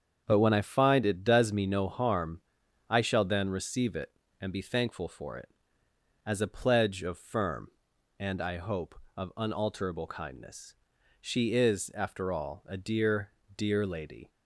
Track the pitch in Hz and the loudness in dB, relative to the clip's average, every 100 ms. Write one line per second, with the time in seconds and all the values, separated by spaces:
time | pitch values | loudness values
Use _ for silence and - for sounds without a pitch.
0 | _ _ - 104 110 104 101 - 135 135 | _ _ 2 6 6 4 2 2 4 6
1 | 104 90 98 117 113 104 98 98 95 - | 2 0 4 4 4 0 0 0 -2 0
2 | 123 95 82 82 _ _ _ _ _ 117 | 0 0 -2 -8 _ _ _ _ _ 2
3 | 113 117 95 101 98 95 - 123 123 80 | 4 2 2 0 0 -4 -4 -2 -2 -4
4 | 69 _ _ _ 98 95 - 123 120 - | -10 _ _ _ -6 -6 -2 -2 -2 -4
5 | 85 - 71 60 - _ _ _ _ _ | -10 -8 -10 -10 -16 _ _ _ _ _
6 | _ _ - 101 104 - 127 120 110 95 | _ _ -4 -2 -2 0 4 4 4 0
7 | 87 87 - 117 95 64 50 _ _ _ | -6 -8 -4 -2 0 -2 -10 _ _ _
8 | _ _ 98 95 90 87 92 98 80 - | _ _ -6 -4 -4 -6 -4 -4 -4 -12
9 | - - 92 - 110 101 107 - 95 82 | -16 -10 -8 -4 -4 -2 -4 -2 -6 -4
10 | 80 - 76 65 - - - _ _ _ | -8 -8 -10 -10 -16 -18 -20 _ _ _
11 | _ _ - 123 117 120 120 98 - - | _ _ -4 -2 2 4 4 2 -4 -6
12 | 92 - 92 85 71 73 - 95 92 110 | -6 -4 -4 -2 -4 -10 -10 -10 -4 0
13 | 110 107 101 _ _ - 104 104 101 82 | 2 2 -4 _ _ -6 0 0 0 -4
14 | 76 58 - _ | -10 -14 -20 _